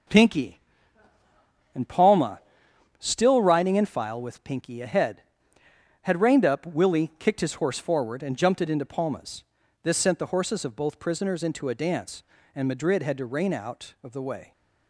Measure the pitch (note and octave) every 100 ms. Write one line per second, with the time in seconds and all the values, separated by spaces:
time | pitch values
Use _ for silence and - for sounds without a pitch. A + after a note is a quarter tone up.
0 | _ G#3 A3+ D#3 A#2+ - _ _ _ _
1 | _ _ _ _ _ _ _ - A#2+ -
2 | F#3 G3+ A#2 F#2 _ _ _ _ _ _
3 | - - A#3+ C4 F#3+ E3+ F#3 G3 G#3 C3+
4 | A2 A#2 A#2+ - - C3+ - A#2+ A#2 G3
5 | C3+ F#2 _ _ _ _ _ _ _ _
6 | - F3 A3+ C#4 F3 C#3 E3+ D#3 F#3+ D#3+
7 | D#3 _ - - D#3+ - D3 - - D#3+
8 | A2+ B2+ D3 B2+ F3+ F#3+ D#3+ D#3 C#3+ -
9 | D#3+ A#2 - - _ _ _ _ D#3+ E3+
10 | F#3+ F3 D3 F3+ F3+ G#3 C#3 G#2+ D3 -
11 | E3+ E3 G3 F3 E3 - C#3+ A#2 D#3+ D3+
12 | F#2+ - _ _ _ C#3+ C3 B2+ D#3 G3
13 | C#3+ C3 B2 C#3 G3 C#3 G#2+ A#2+ - _
14 | C3 C3 C3 G#2 - _ _ _